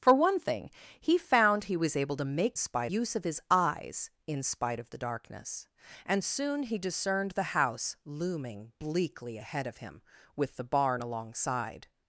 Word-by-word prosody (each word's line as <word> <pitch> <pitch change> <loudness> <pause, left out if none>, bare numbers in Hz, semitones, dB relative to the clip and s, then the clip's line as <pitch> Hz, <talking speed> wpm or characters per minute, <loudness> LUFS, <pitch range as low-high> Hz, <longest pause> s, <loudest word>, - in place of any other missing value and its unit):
For 255 - +10
one 355 +8 +5
thing, - - -3 0.3
he 330 +2 +5
found 215 - +6
he 190 -3 -1
was 165 -3 +1
able 140 0 0
to 145 - -2
make 170 - 0
spite 120 -1 -1
use 230 - -1
of 220 - -2
his 165 -3 -2
eyes 180 -4 +2 0.2
in 145 -3 -3
spite 120 -2 -1
of 120 0 -11
the - - -12
darkness, 120 -2 -7 0.4
and 195 0 +1
soon 285 +1 0
he 230 -3 -2
discerned 195 +1 0
the 195 0 -2
house 125 -4 +2
looming 145 - -6
bleakly 155 -7 -3
ahead 125 +6 -5
of 120 - -8
him, - - -14 0.3
with 140 -2 -2
the 125 - -6
barn 130 -1 +2
alongside. 115 0 -4
155 Hz, 175 wpm, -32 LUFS, 125-195 Hz, 0.4 s, For